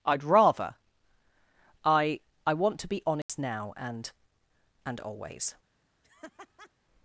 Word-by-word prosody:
I'd 145 -1 +2
rather. 205 +8 +6 1.1
I 155 -1 +4 0.3
I 155 - +4
want 205 +7 +1
to 180 - -8
be 200 +1 -5
honest 155 -1 -2
now 110 -7 -5
and 120 -2 -8 0.7
and - - -7
always." - - -7
150 Hz, 100 wpm, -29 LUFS, 130-165 Hz, 1.1 s, rather